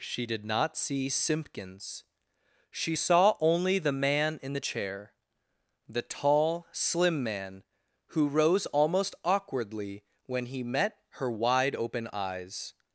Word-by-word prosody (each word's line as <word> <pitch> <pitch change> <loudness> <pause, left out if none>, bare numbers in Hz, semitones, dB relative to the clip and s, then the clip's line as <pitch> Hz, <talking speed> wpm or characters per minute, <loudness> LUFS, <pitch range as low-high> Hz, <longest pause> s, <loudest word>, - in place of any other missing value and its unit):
She 120 - -4
did 115 -2 -4
not 110 +9 0
see 135 -2 -1
Simpkins. 100 - -3 0.7
She 165 - -2
saw 180 +6 +6
only 175 +4 +3
the 150 -6 0
man 145 +3 +1
in 135 +1 -6
the 140 - -3
chair, 100 -6 -5 0.7
the 120 +2 -3
tall, 155 +6 +1
slim 170 -5 +2
man 95 -3 -6 0.4
who 155 -3 +2
rose 155 +6 +3
almost 175 +7 +2
awkwardly 110 - -2 0.2
when 125 -1 -3
he 130 +1 -6
met 165 - 0
her 130 -6 -3
wide 125 +4 +2
open 115 0 -4
eyes. 95 -2 -6
135 Hz, 130 wpm, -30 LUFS, 110-160 Hz, 0.7 s, saw